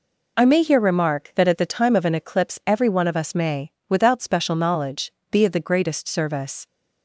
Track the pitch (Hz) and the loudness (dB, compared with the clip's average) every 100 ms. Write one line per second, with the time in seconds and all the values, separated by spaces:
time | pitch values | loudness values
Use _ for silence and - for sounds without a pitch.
0 | _ _ _ - 254 311 320 269 208 175 | _ _ _ 2 4 4 4 2 4 2
1 | 170 147 - - 180 175 175 - 240 214 | 0 -2 -4 0 2 2 -2 0 0 2
2 | 170 160 - 190 180 - - 208 240 185 | 0 -4 -4 -4 -4 -4 -2 0 0 0
3 | 175 160 160 175 165 143 143 _ _ 190 | -2 -2 -4 -4 -4 -6 -10 _ _ 2
4 | 226 254 - 180 - 165 170 170 139 139 | 2 2 -2 -4 -2 -2 -2 -2 -4 -8
5 | - _ _ 208 208 165 - 180 175 151 | -12 _ _ 0 2 0 -2 -2 -2 -6
6 | - - 156 147 139 - - _ _ _ | -8 -4 -4 -4 -8 -14 -18 _ _ _